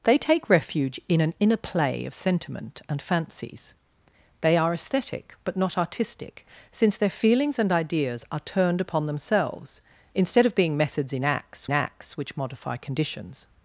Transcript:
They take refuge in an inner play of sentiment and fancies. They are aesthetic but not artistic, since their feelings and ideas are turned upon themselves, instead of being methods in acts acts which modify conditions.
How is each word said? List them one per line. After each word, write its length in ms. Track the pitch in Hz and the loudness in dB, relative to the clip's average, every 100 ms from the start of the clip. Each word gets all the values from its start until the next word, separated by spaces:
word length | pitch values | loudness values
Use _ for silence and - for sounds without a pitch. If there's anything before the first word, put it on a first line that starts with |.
They 140 | - 277 | 4 2
take 320 | - 311 - | 4 0 4
refuge 500 | 165 - 160 135 - - | 2 4 -2 0 -4 0
in 140 | 165 | 2
an 120 | 160 - | 2 2
inner 180 | 208 226 | 2 2
play 480 | - 175 143 123 | -2 0 0 -2
of 100 | 123 | -8
sentiment 680 | - 190 180 - 120 113 - - | -4 0 0 -2 -8 -10 -14 -8
and 140 | 143 | -8
fancies. 720 | - 170 160 - - - - _ _ _ _ _ _ _ | -2 -2 -2 -10 -14 -14 -20 _ _ _ _ _ _ _
They 140 | 160 170 | 2 4
are 180 | 165 | 2
aesthetic 640 | 170 - 269 - - - - | -2 -2 -2 -2 -8 -10 -8
but 140 | - 185 | -6 -2
not 200 | 185 185 | 0 0
artistic, 680 | 175 - 226 - - - _ - - | -2 -2 -4 -4 -14 -16 _ -20 -20
since 240 | - 220 - | 2 2 4
their 140 | 202 | -2
feelings 500 | - 220 240 294 262 | 2 4 4 2 0
and 120 | 202 | 2
ideas 520 | 175 160 165 135 120 - | 0 0 0 0 -4 -6
are 80 | 151 | -8
turned 400 | - 196 180 175 | -2 2 2 2
upon 260 | 180 160 151 | 0 -2 -2
themselves, 760 | 147 - 208 147 - - - _ _ _ - | -6 0 2 2 -4 -14 -18 _ _ _ 0
instead 300 | 180 - 240 | 4 6 4
of 100 | - | 4
being 220 | 170 147 | 2 2
methods 340 | 147 - 135 | 0 0 -4
in 120 | 135 | 0
acts 460 | 139 139 - - - | 0 -2 -6 -12 -2
acts 460 | 143 117 _ - - | 0 -2 _ -14 -8
which 200 | 139 - | -8 -6
modify 400 | 135 127 131 120 | -6 -6 -8 -8
conditions. 720 | - 135 151 - 135 135 - _ | -4 -2 -2 -4 -14 -16 -20 _